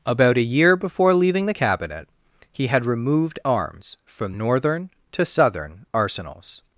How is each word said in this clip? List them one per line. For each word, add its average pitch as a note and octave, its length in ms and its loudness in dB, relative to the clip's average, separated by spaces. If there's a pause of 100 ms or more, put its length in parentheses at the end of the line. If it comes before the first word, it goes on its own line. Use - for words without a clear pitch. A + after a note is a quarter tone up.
About B2 300 4
a B2 60 2
year D3 340 4
before F#3 380 0
leaving F3+ 320 2
the G#3 80 -2
Cabinet F2+ 560 -4 (460)
he C3 160 -4
had B2 160 0
removed C#3 600 -2
arms F#2 600 -4
from G2 320 -8
northern C3 560 -2 (220)
to F3+ 120 -2
southern F#2+ 720 0
arsenals. F#2+ 720 -6 (140)